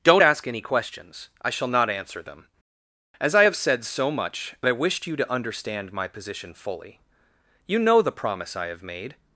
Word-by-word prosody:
Don't 170 +3 +9
ask 150 -3 +6
any 115 -3 -5
questions; - - -5
I - - -1
shall 130 - -2
not 120 -2 +3
answer 100 -2 -6
them. - - -18 0.7
As 145 - 0
I 205 - +10
have 205 -1 +7
said 120 -2 +1
so 135 +5 -2
much, 150 - -5
I 125 - +4
wished 170 +9 -1
you 160 -2 -5
to - - -2
understand 110 -5 -5
my 95 -2 -5
position - - -11
fully. - - -11 0.7
You 215 +5 +1
know 225 0 +6
the - - -2
promise 90 -4 -6
I 85 - -4
have 85 +1 -10
made. 90 -1 -11
125 Hz, 190 wpm, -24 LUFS, 100-165 Hz, 0.7 s, I